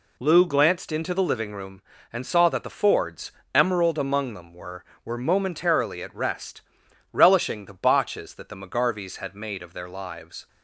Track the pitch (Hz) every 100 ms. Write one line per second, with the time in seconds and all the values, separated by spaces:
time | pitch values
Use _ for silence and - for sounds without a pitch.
0 | _ _ 135 175 175 139 151 180 - 156
1 | 165 180 180 117 107 104 98 95 _ -
2 | - 120 127 175 175 127 113 - 208 143
3 | 85 82 - _ _ - 185 180 170 156
4 | 139 139 135 101 87 87 90 90 _ -
5 | 110 120 131 196 190 165 180 151 110 87
6 | 90 95 123 87 - - _ _ _ _
7 | _ 117 170 190 - 110 98 95 - 139
8 | - 95 82 - 95 95 95 120 123 107
9 | 95 - 95 98 110 95 85 87 90 95
10 | 92 85 82 - - _